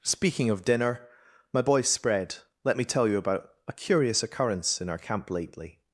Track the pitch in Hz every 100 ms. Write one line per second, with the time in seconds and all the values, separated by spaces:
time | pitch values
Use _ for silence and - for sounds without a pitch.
0 | - - 190 - 120 98 123 120 120 120
1 | - - _ _ _ 127 123 139 123 -
2 | 123 101 90 - _ _ 135 120 120 135
3 | 113 101 95 95 - _ - - - 175
4 | 127 110 113 - 123 95 85 - 90 80
5 | - 104 - 90 82 - 82 _ _